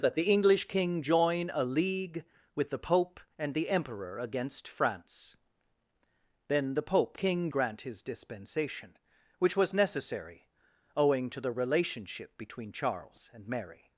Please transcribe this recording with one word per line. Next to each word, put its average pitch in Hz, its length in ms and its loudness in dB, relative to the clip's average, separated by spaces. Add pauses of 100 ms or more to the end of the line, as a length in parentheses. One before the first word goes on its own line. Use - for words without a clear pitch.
Let 131 140 2
the 170 160 2
English 196 340 6
king 175 380 -2
join 170 500 2
a 143 100 2
league 170 600 0 (320)
with 147 160 0
the 135 80 -4
Pope 180 400 2 (180)
and 147 160 -4
the 151 160 -2
Emperor 104 480 -2
against 123 500 -4
France; - 720 -2 (1080)
then 139 260 0
the 139 80 0
Pope 170 380 0
king 175 380 -2
grant 123 320 -2
his 117 180 -8
dispensation, 113 960 -6 (420)
which 180 160 2
was 196 180 4
necessary, 123 760 0 (480)
owing 139 320 4
to 123 100 -8
the 123 140 -2
relationship 127 840 -2
between 107 360 -12
Charles - 600 -4
and 104 140 -16
Mary. 110 380 -8 (140)